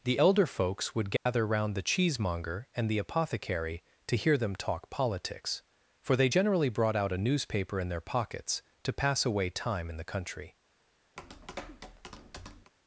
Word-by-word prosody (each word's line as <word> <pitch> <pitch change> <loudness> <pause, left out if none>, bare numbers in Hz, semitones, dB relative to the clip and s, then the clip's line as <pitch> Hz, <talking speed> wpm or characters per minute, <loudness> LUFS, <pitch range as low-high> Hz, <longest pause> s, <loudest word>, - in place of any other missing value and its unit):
The 125 -1 +1
elder 195 0 +7
folks 95 -6 -2
would 110 -4 -1
gather 120 -1 +1
round 105 -1 0
the 95 - -3
cheesemonger 105 - 0
and 115 -2 -1
the 110 -1 +1
apothecary 100 - -2 0.2
to - - +1
hear 145 +7 +4
them 110 -6 -2
talk - - -4
politics, - - -2 0.4
for 130 - +3
they 130 0 +5
generally 180 0 +4
brought 110 -1 +1
out 100 -2 +1
a - - -1
newspaper 100 -4 0
in 90 - -4
their 85 -2 -4
pockets - - -2 0.2
to - - -1
pass 140 -1 +2
away 100 -7 +1
time 90 -4 -3
in 80 - -9
the 80 - -9
country. 95 -1 -7
110 Hz, 155 wpm, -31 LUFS, 95-130 Hz, 0.4 s, elder